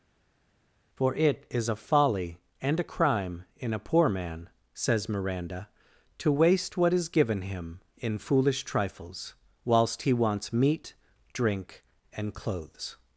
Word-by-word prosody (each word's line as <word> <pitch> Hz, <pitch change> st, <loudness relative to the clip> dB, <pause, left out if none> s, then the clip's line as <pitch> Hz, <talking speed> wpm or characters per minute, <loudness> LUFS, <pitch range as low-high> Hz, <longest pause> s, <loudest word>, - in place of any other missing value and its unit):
For 130 Hz, 0 st, +1 dB
it 155 Hz, -1 st, +2 dB
is 120 Hz, -2 st, -1 dB
a 115 Hz, -, 0 dB
folly 105 Hz, -, +2 dB, 0.2 s
and 145 Hz, +5 st, 0 dB
a 175 Hz, -, +1 dB
crime 95 Hz, -, 0 dB
in 120 Hz, -3 st, -4 dB
a 110 Hz, -, -1 dB
poor 165 Hz, -, +4 dB
man, 85 Hz, -4 st, -5 dB, 0.3 s
says 110 Hz, -2 st, 0 dB
Miranda, 95 Hz, -2 st, -4 dB, 0.5 s
to -, -, +2 dB
waste 170 Hz, +6 st, +4 dB
what 175 Hz, -1 st, +4 dB
is 175 Hz, -2 st, +2 dB
given 115 Hz, -, +2 dB
him 90 Hz, -2 st, -8 dB, 0.2 s
in 110 Hz, -4 st, -3 dB
foolish 135 Hz, +5 st, +2 dB
trifles, 95 Hz, -3 st, -4 dB, 0.3 s
whilst 115 Hz, -1 st, +3 dB
he 135 Hz, -, +3 dB
wants 105 Hz, -5 st, 0 dB
meat, 140 Hz, +7 st, +1 dB, 0.4 s
drink, 105 Hz, -6 st, -2 dB, 0.3 s
and 105 Hz, -1 st, -5 dB
clothes. 85 Hz, -7 st, -7 dB
110 Hz, 135 wpm, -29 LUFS, 95-140 Hz, 0.5 s, poor